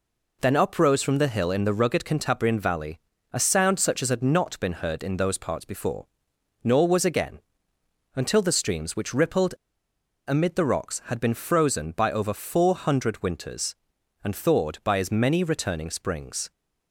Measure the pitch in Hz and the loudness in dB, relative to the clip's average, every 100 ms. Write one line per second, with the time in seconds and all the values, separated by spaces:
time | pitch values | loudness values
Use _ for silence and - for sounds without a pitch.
0 | _ _ _ _ 127 147 - - 156 139 | _ _ _ _ 2 2 2 4 4 4
1 | - 139 147 110 87 98 101 104 120 170 | 2 2 2 0 0 2 0 2 0 0
2 | - 156 - 127 113 113 95 85 76 - | -2 -2 0 0 2 2 -2 -2 -6 -12
3 | _ _ _ 117 - 196 185 196 - - | _ _ _ -2 2 4 4 2 0 -2
4 | 123 120 127 165 - - 98 82 85 80 | -2 0 2 2 0 -4 -4 -2 -4 -4
5 | 85 92 95 - - 82 - 98 92 53 | -4 0 0 0 -4 -8 -8 -6 -4 -4
6 | - _ _ _ _ _ 113 131 175 180 | -12 _ _ _ _ _ 2 4 4 2
7 | 180 131 73 - _ _ _ _ _ _ | 2 0 -4 -10 _ _ _ _ _ _
8 | _ - 131 214 180 - - 82 80 - | _ -6 0 2 2 0 -2 -4 -4 -6
9 | 104 123 160 190 185 - _ _ _ _ | -4 0 0 2 0 -4 _ _ _ _
10 | _ _ - 143 175 170 151 87 - - | _ _ -2 0 0 0 2 0 -2 -10
11 | - 117 117 117 - 170 151 - 78 80 | -6 -2 -2 -2 0 2 2 0 -4 0
12 | 110 104 104 101 - 170 180 180 - 139 | 0 0 -2 -4 -2 2 2 2 2 2
13 | 117 101 95 82 71 58 - - _ _ | 0 -2 -4 -4 -8 -8 -8 -8 _ _
14 | _ _ 101 - 170 139 78 - - 98 | _ _ -6 -2 2 2 0 -4 0 0
15 | 92 107 123 170 170 156 - 82 80 - | 0 2 2 2 0 -2 -2 -4 -6 -6
16 | - 80 65 - - _ _ _ _ | -4 -6 -6 -10 -10 _ _ _ _